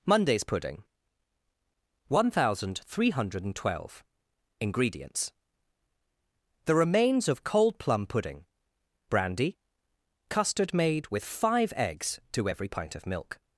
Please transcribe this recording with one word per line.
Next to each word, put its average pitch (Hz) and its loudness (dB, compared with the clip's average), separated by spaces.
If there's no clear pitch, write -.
MONDAY'S 180 2
PUDDING. 80 -4
One 220 2
thousand 104 0
three 233 0
hundred 101 -4
twelve. - -6
INGREDIENTS. 101 -4
The 160 2
remains 214 4
of 139 0
cold 214 2
plum 107 0
pudding, 78 -4
brandy, 98 0
custard - 0
made 160 2
with 101 -2
five 226 0
eggs 87 -4
to 101 0
every 98 -4
pint 80 -8
of 82 -10
milk. - -6